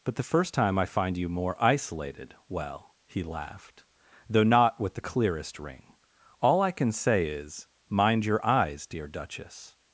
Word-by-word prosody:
But 125 - -4
the 135 - -3
first 165 +7 0
time 95 -1 +2
I 95 - +2
find 95 -2 -2
you 90 -1 -3
more 90 +1 -3
isolated 85 - 0
well," - - -9
he - - -6
laughed, - - -12 0.4
though 110 -1 +5
not 120 +1 +5
with 95 -3 -3
the - - -10
clearest - - -2
ring, 75 -3 -15 0.5
"all 180 - +5
I 195 -1 +2
can 135 -9 0
say 110 -5 +1
is 75 0 -9 0.2
Mind 105 +2 +3
your 110 0 0
eyes 85 - +1
dear 80 -3 -10
Duchess!" 75 - -12
100 Hz, 170 wpm, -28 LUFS, 85-120 Hz, 0.5 s, though